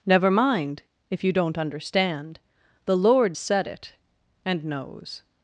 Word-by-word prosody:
"Never 190 0 +5
mind, 195 - +1 0.3
if 185 -1 -6
you 190 - +3
don't 175 -3 0
understand. 160 +1 -2 0.5
The 190 -1 +2
Lord 215 -3 +4
said 195 +4 -1
it; - - -13 0.5
and 180 -4 -2
knows." 140 -4 -9
185 Hz, 135 wpm, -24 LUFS, 155-195 Hz, 0.5 s, Never